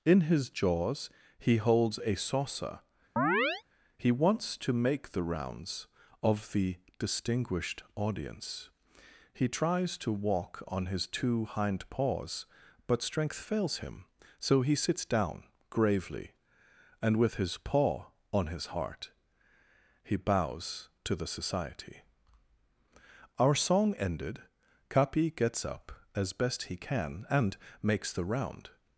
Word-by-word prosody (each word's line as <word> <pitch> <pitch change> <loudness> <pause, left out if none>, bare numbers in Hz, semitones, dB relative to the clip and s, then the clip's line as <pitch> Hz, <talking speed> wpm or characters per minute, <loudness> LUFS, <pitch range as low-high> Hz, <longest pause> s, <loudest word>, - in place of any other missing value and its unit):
In 180 +5 +10
his 155 -6 +3
jaws 85 -3 0 0.3
he 120 -2 +4
holds 115 -1 +4
a 105 - 0
saucer; 135 +7 -2 1.2
he 125 - +4
wants 170 - +3
to 130 - -1
make 130 +4 +1
the 90 - -2
rounds 80 -7 -5 0.3
of 110 -1 +1
the 95 -3 +1 0.2
"distinguished 115 -8 -1
audience." 105 -9 -5 0.6
He 125 - +1
tries 175 +5 +1
to 115 - -2
walk 100 -3 -1
on 95 -1 -2
his 90 -2 -1
two 120 -3 0
hind 105 -2 -2
paws, - - -2 0.4
but 120 -1 +3
strength 155 -1 -1
fails 210 -7 -1
him, - - -11 0.3
so 135 -1 +5
he 145 +3 +3
sits - - +1
down - - -1 0.2
gravely 100 -5 +1 0.7
and 110 -1 +4
with 115 -1 +4
his 95 -3 -2
paw 140 0 +1 0.2
on 100 -4 +2
his 80 -1 -6
heart - - -6 0.9
he - - -1
bows - - -1 0.2
to - - 0
the - - -5
society. - - -5 1.4
Our 135 +5 +7
song 200 +8 +5
ended, 85 -5 -4 0.4
Capi 145 +4 +4
gets 115 -6 0
up - - -9 0.2
as 95 -1 -2
best 125 -4 0
he 90 - -6
can 85 - -4
and 115 -9 +2 0.2
"makes 105 -2 +1
the 90 - -2
round." 115 +9 -4
115 Hz, 125 wpm, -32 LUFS, 95-135 Hz, 1.4 s, In